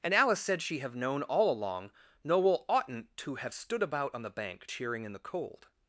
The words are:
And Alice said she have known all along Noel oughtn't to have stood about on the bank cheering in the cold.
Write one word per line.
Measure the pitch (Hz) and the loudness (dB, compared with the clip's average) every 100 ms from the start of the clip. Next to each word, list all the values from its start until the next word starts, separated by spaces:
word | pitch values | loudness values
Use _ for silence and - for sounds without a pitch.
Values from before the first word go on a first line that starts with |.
And | 175 | 4
Alice | 202 269 196 | 4 6 4
said | - 180 | 2 0
she | - 151 | 0 -4
have | 131 | -6
known | 120 127 139 | -2 -2 0
all | - 156 214 | 2 4 4
along | 117 101 92 98 - - _ | 4 -2 -4 -6 -16 -20 _
Noel | 147 180 190 175 - | 2 4 6 4 2
oughtn't | 247 - 117 - - | 0 0 -8 -10 -10
to | - | -8
have | 131 127 | -6 -6
stood | - - 233 | -8 -4 0
about | 185 143 139 | 0 0 -2
on | 120 | -4
the | 113 | -8
bank | 104 104 101 - | -6 -8 -8 -12
cheering | - 120 117 | -6 -4 -4
in | 110 | -6
the | 98 | -10
cold. | - 180 143 - - _ | -6 -6 -6 -10 -20 _